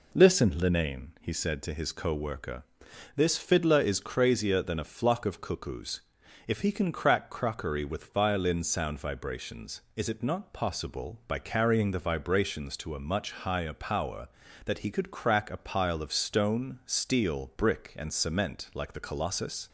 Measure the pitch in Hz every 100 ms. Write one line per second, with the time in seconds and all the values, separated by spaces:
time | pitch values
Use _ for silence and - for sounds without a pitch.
0 | _ - 180 180 107 78 90 85 78 65
1 | 64 - - 82 85 73 82 78 76 -
2 | 87 76 73 69 - 62 - _ - -
3 | - - 160 - - - 160 143 104 95
4 | - - 127 117 104 95 90 80 76 -
5 | 120 117 104 - - 135 - 60 - -
6 | _ _ - - - 110 202 202 185 -
7 | 147 120 - - 117 107 87 73 71 76
8 | - 101 104 101 90 85 85 - 78 76
9 | 76 69 67 64 - 57 53 - _ -
10 | 110 107 123 180 - - 107 - 67 64
11 | 67 - - 73 - 110 117 113 104 92
12 | 87 82 73 95 98 - 69 - 82 73
13 | 71 101 - - 95 92 82 76 - 104
14 | 71 52 120 _ - - - 104 110 143
15 | 185 - 120 107 - 95 - 98 90 82
16 | 76 - - 107 104 113 131 131 - -
17 | - 127 98 71 67 - 107 - - -
18 | 78 - 82 85 87 - - 73 71 76
19 | - 71 85 - - - -